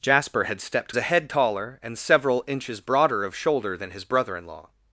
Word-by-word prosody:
Jasper 140 +1 +3
had - - -5
stepped - - -4
a - - +2
head 170 -3 +2
taller 110 +4 -1
and 115 0 -10
several 130 -4 +3
inches 130 -5 -6
broader 130 -1 +2
of 95 - -7
shoulder 135 - -1
than 95 0 -10
his 95 0 -12
brother 130 -2 0
in 85 0 -11
law. - - -17
125 Hz, 205 wpm, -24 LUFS, 100-140 Hz, -, Jasper